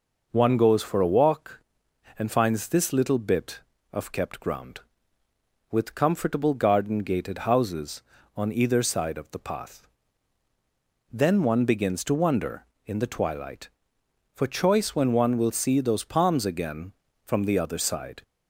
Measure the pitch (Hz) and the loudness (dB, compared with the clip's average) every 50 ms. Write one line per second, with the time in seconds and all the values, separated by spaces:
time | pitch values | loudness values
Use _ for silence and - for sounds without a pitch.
0 | _ _ _ _ _ _ - 113 120 120 127 117 117 113 110 107 - - - 101 | _ _ _ _ _ _ 2 4 4 4 6 6 6 6 6 4 2 -2 0 2
1 | 92 87 90 117 143 156 156 - _ - - - _ _ _ _ _ _ _ _ | 2 4 4 4 4 4 2 -2 _ -20 -20 -20 _ _ _ _ _ _ _ _
2 | _ - - - 110 110 - 123 113 113 113 107 - - - 175 170 - - 131 | _ -20 -8 -6 -6 0 2 2 2 2 2 -2 -4 -2 -2 -2 0 0 0 0
3 | 127 - 139 123 107 98 95 82 - - - - _ _ _ _ _ _ - 104 | 0 2 0 -2 0 0 0 0 0 -8 -18 -18 _ _ _ _ _ _ -8 -8
4 | - - - - 90 - - - - 87 76 67 62 64 - - _ _ _ _ | -8 -6 -4 -4 -4 -4 -6 -10 -8 -8 -8 -8 -10 -16 -18 -20 _ _ _ _
5 | _ _ _ _ _ _ _ _ _ _ _ _ _ _ - 113 110 - - - | _ _ _ _ _ _ _ _ _ _ _ _ _ _ -2 -2 -2 -2 -2 0
6 | 151 156 170 - - 160 - 147 139 151 139 120 - 104 101 104 101 104 107 107 | 0 0 0 0 -4 -4 -4 0 0 0 0 2 4 4 4 4 2 0 -4 -4
7 | 98 98 92 90 87 - 92 - - 113 120 127 127 98 87 78 76 73 - - | -2 -2 -2 -2 -2 -6 -10 -6 0 2 2 2 2 0 -4 -8 -8 -10 -12 -16
8 | _ _ _ _ _ _ _ - 104 107 - 117 123 120 123 120 117 - - 95 | _ _ _ _ _ _ _ -4 -4 -2 0 0 0 2 2 0 0 0 -2 -2
9 | 80 80 78 76 73 _ - 87 _ - 76 65 64 - - - _ _ _ _ | -4 -4 -6 -8 -12 _ -16 -14 _ -8 -10 -10 -10 -14 -20 -20 _ _ _ _
10 | _ _ _ _ _ _ _ _ _ _ _ _ _ _ _ _ _ _ _ _ | _ _ _ _ _ _ _ _ _ _ _ _ _ _ _ _ _ _ _ _
11 | _ _ - 110 139 165 202 202 165 117 113 120 123 117 117 104 101 95 92 87 | _ _ -2 0 2 4 4 4 4 4 2 2 2 2 2 0 0 -2 -2 -4
12 | - - 143 151 175 170 139 104 78 65 58 - _ _ _ _ _ - 101 107 | -2 -2 0 0 2 0 0 0 -2 -4 -8 -12 _ _ _ _ _ -8 -4 -4
13 | 120 117 - - 101 80 78 71 69 67 67 _ - - _ _ _ _ _ _ | -4 -4 -2 -4 -4 -2 -2 -6 -10 -12 -12 _ -18 -20 _ _ _ _ _ _
14 | _ _ _ _ _ _ _ - 139 131 - - - 180 202 220 202 - - 151 | _ _ _ _ _ _ _ -4 -4 -4 -2 0 2 2 2 2 0 -2 -2 0
15 | 135 127 117 117 120 120 123 117 117 113 - - - 131 131 139 131 120 110 104 | 0 2 4 4 2 2 2 2 0 0 0 -2 -2 0 0 2 2 0 0 0
16 | - _ - 160 175 185 165 135 101 98 85 85 85 78 76 78 87 95 _ _ | -2 _ 0 2 2 2 2 0 -2 -2 -4 -4 -6 -6 -6 -10 -12 -14 _ _
17 | _ _ _ _ _ - 123 101 101 101 101 92 82 80 85 82 - - - 71 | _ _ _ _ _ -2 -2 0 0 0 0 0 0 -2 -4 -6 -4 -4 -4 -6
18 | 65 64 65 - _ _ _ _ _ | -8 -12 -16 -18 _ _ _ _ _